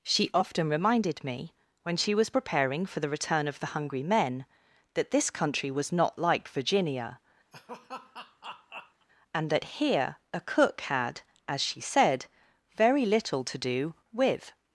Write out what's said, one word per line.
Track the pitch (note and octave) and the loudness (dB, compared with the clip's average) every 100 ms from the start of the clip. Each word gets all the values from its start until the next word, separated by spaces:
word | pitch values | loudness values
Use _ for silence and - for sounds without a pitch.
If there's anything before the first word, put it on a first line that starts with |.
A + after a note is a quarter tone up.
She | - - G#3 | 0 0 2
often | F3 F3+ - D#3+ | 0 0 0 0
reminded | D3+ G3+ A#3+ F#3+ D3 | 2 2 2 0 -4
me, | C#3 B2 D#3+ _ _ _ | -6 -8 -10 _ _ _
when | E3+ | -4
she | E3+ - | -2 2
was | G#3 A3 | 2 2
preparing | C4 - D3+ C3+ C#3+ F#3+ | 0 0 0 2 0 -4
for | D#3 | -4
the | D3 | -4
return | D3 - D#3+ D3 | -4 0 0 0
of | C#3 | -4
the | - | -6
hungry | D#3 D3 C3 | -4 -4 -4
men, | D3+ A3 C#3+ B2+ C3 _ _ _ _ | 0 2 2 -4 -10 _ _ _ _
that | - D3+ | -4 0
this | C#4+ - | 0 0
country | - D#3 C3 C#3 | 0 -2 0 -4
was | C3+ C#3 | -4 -2
not | F3 E3 - | 2 0 2
like | E3+ C#3 - | 0 0 0
Virginia, | C#3 B2+ G3 E3+ C3 A#2 C3+ _ _ _ - - B3 _ C4 - A#3 - _ - - _ A3 - _ _ _ _ | -4 2 2 2 -4 -6 -12 _ _ _ -20 -18 -18 _ -14 -14 -20 -20 _ -18 -18 _ -20 -20 _ _ _ _
and | E3 D#3 | -4 0
that | D3+ - - | 0 0 -2
here | D4 E3 C3 - _ | 2 2 0 -6 _
a | F3 | -10
cook | - - C#4 - | -2 4 4 2
had, | - C3+ B2 - _ _ - | -2 0 -2 -6 _ _ -6
as | C#3+ | -4
she | - - | -4 -6
said, | - C#4 G3+ C3 - _ _ _ _ | 0 4 4 4 -4 _ _ _ _
"very | - A3+ C#4+ | 2 4 4
little | A3 A3 - C3+ | 4 2 2 -4
to | B2+ C3+ | -4 -4
do | B2+ B2 D#3 - _ | -2 -2 -2 -6 _
with." | A3+ C4 C3 - _ _ | 0 2 0 -6 _ _